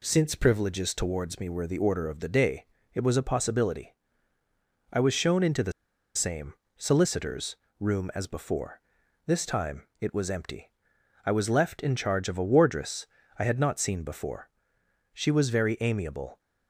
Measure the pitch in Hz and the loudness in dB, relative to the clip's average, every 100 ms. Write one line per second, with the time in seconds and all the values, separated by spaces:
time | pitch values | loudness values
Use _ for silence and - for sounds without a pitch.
0 | - 160 156 - 127 107 101 92 90 - | 2 2 2 4 4 4 0 -2 -4 -2
1 | 90 92 85 - 92 87 85 90 104 90 | -2 -2 -4 -8 -6 -6 -4 0 0 0
2 | 80 76 82 131 113 67 _ _ _ - | -4 -6 0 2 2 0 _ _ _ 0
3 | 127 127 131 127 - 113 107 80 - _ | 2 2 0 0 0 2 0 -2 -10 _
4 | _ _ _ _ _ _ _ _ _ 120 | _ _ _ _ _ _ _ _ _ 2
5 | 131 - 170 180 175 143 98 - _ _ | 2 4 2 4 2 2 -2 -4 _ _
6 | _ - 90 80 73 - _ _ - 143 | _ -4 -4 -4 -10 -14 _ _ 2 4
7 | 180 - 73 62 - - _ _ 101 101 | 4 0 -6 -6 -10 -12 _ _ 0 0
8 | 92 - 95 78 - 76 - - _ _ | -2 -6 -8 -10 -4 -4 -4 -12 _ _
9 | _ _ - 170 - 120 80 71 - _ | _ _ -2 -2 0 -2 -4 -8 -16 _
10 | 107 101 92 92 - - - _ _ _ | -4 -2 -2 -4 -6 -14 -16 _ _ _
11 | _ _ - 107 104 120 165 - 147 127 | _ _ 0 0 2 2 2 -2 -2 -2
12 | 104 95 95 90 92 139 160 76 - - | 0 -2 -2 -4 4 6 6 2 -8 -10
13 | - _ _ - 120 120 143 - - 92 | -14 _ _ -4 -2 0 0 0 -4 -4
14 | 78 - 73 53 - _ _ _ _ _ | -6 -8 -8 -8 -14 _ _ _ _ _
15 | _ - 151 151 135 117 110 113 117 107 | _ -2 2 2 4 2 2 2 0 0
16 | 82 67 65 - _ _ | -2 -6 -10 -12 _ _